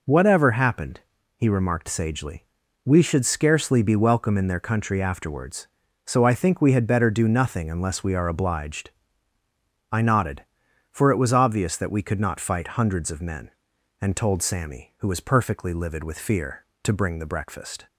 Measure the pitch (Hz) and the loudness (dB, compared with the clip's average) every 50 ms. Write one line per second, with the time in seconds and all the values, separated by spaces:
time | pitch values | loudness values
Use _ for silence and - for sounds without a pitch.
0 | _ - 135 170 185 214 196 175 147 127 110 120 135 123 - - 78 65 - - | _ 2 4 4 6 6 4 6 4 4 4 2 0 0 0 -2 -8 -10 -10 -16
1 | _ _ _ _ _ _ _ _ 120 110 101 95 92 90 85 80 - - - - | _ _ _ _ _ _ _ _ 0 2 2 2 2 0 -2 -4 -4 -8 -6 -4
2 | 85 80 80 - 73 73 - 80 _ _ _ _ _ _ _ _ _ 123 143 175 | -4 -4 -6 -6 -10 -12 -12 -14 _ _ _ _ _ _ _ _ _ 4 6 6
3 | 160 - - 139 120 - - - - 151 160 151 - - 135 120 104 101 110 101 | 6 6 2 2 2 0 -2 0 2 2 2 2 2 2 2 2 4 4 2 4
4 | 107 117 117 113 - 113 104 98 95 92 90 87 - - 113 107 - - 101 95 | 4 4 4 2 2 0 0 0 0 0 -2 -4 -2 -2 -4 -4 -2 -2 -2 -2
5 | 95 92 90 - - 82 73 67 64 65 - - - _ _ _ _ _ _ _ | -2 -2 -4 -4 -8 -10 -8 -8 -10 -12 -14 -16 -16 _ _ _ _ _ _ _
6 | _ - - 127 120 123 123 - - 185 180 - 151 139 131 127 117 104 123 120 | _ -2 2 4 4 4 4 2 2 0 2 4 4 4 4 4 2 2 2 2
7 | 120 113 104 117 113 110 110 123 131 120 - 92 80 78 82 85 92 95 90 - | 2 2 4 2 2 4 4 2 2 0 -2 -6 -6 -4 -4 -4 -4 -4 -4 -4
8 | - 98 95 90 87 85 82 82 95 90 85 78 76 76 76 - - - _ _ | -4 -2 -2 0 0 -2 -2 -2 -2 -2 -2 -4 -6 -10 -12 -14 -16 -18 _ _
9 | _ _ _ _ _ _ _ _ _ _ _ _ _ _ _ _ _ _ 110 113 | _ _ _ _ _ _ _ _ _ _ _ _ _ _ _ _ _ _ -2 0
10 | 113 117 110 107 92 76 69 - _ _ _ _ _ _ _ _ _ _ _ - | 2 4 4 2 2 -2 -8 -12 _ _ _ _ _ _ _ _ _ _ _ 2
11 | 139 139 127 98 131 113 127 123 131 123 107 107 90 82 - - 98 - 98 107 | 2 2 4 4 2 2 4 4 2 2 2 0 -2 -2 -4 -6 -6 -2 -2 -4
12 | 95 - 107 95 104 98 82 - - - 92 87 82 - - - 117 107 92 87 | -2 -2 -4 -2 -2 -2 -4 -4 -4 -4 -4 -4 -4 -6 -2 0 0 0 0 -2
13 | 78 - 85 76 87 85 80 69 58 - _ _ _ _ _ _ _ _ _ _ | -4 -6 -8 -8 -8 -8 -8 -10 -12 -16 _ _ _ _ _ _ _ _ _ _
14 | 98 98 92 - 117 104 95 87 - - 104 90 82 76 67 62 - _ _ _ | -4 -2 -2 0 0 0 0 -2 -2 -4 -4 -6 -6 -8 -12 -14 -18 _ _ _
15 | - 101 90 82 _ - 135 123 - - 104 - - 90 85 85 85 82 76 80 | -4 -4 -4 -4 _ 0 0 2 2 0 -6 -6 -4 -6 -4 -4 -4 -6 -6 -6
16 | 78 80 78 - - - 110 90 76 65 64 - _ _ _ _ _ - 107 90 | -8 -8 -10 -8 -4 -2 -2 -2 -2 -6 -10 -14 _ _ _ _ _ -2 0 0
17 | 101 90 82 80 80 76 85 80 73 - - - - - - - - _ _ | 0 -2 -2 -6 -8 -6 -6 -8 -8 -10 -16 -16 -14 -14 -16 -16 -18 _ _